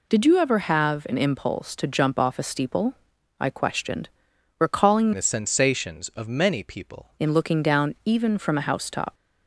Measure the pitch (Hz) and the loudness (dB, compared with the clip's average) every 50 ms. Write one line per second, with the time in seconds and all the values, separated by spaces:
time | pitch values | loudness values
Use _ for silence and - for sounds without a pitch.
0 | _ _ - 214 220 302 349 370 339 269 226 208 - - 160 156 151 151 151 147 | _ _ 0 4 6 6 6 6 4 2 0 0 2 2 2 2 2 2 0 -2
1 | 147 - - 135 143 143 135 - - - - - - - - - - 143 127 - | -4 -4 -2 0 0 0 0 -2 -2 -4 -4 -4 -6 -12 -6 -6 -6 -4 0 0
2 | 139 135 135 - 127 127 - - 139 - - - 131 123 - 175 202 254 - _ | 0 2 2 0 0 0 -2 -4 -8 -6 -4 -4 -4 -2 -2 -2 -2 -2 -4 _
3 | _ _ _ _ _ _ _ _ 139 135 _ - 143 - - - - - - - | _ _ _ _ _ _ _ _ -6 -6 _ -2 -4 -4 -4 -6 -8 -6 -8 -8
4 | - - _ _ _ _ _ _ _ _ _ _ 165 160 - - - 202 208 220 | -10 -12 _ _ _ _ _ _ _ _ _ _ -2 -2 2 4 4 6 6 4
5 | 226 220 208 95 - - - 113 107 - - - 135 135 127 - - 92 80 80 | 2 0 0 0 -2 -2 -2 -2 -4 -2 0 2 2 2 2 0 -6 -8 -10 -12
6 | 87 - _ - 110 110 120 139 170 208 170 107 87 - - 101 - _ - - | -14 -14 _ -12 -8 -6 -2 0 0 0 0 -2 -8 -10 -12 -14 -14 _ -16 -18
7 | - _ _ _ 156 156 151 160 160 - 170 156 151 156 147 143 147 147 - _ | -18 _ _ _ -2 2 2 2 2 2 0 2 2 4 4 4 2 0 -4 _
8 | _ 220 226 233 233 226 214 196 - - 151 143 147 139 131 - - - - - | _ 0 0 0 0 0 -2 -2 -2 -2 -2 0 0 -2 -4 -4 -4 -8 -6 -6
9 | - - _ _ _ _ _ _ _ | -6 -6 _ _ _ _ _ _ _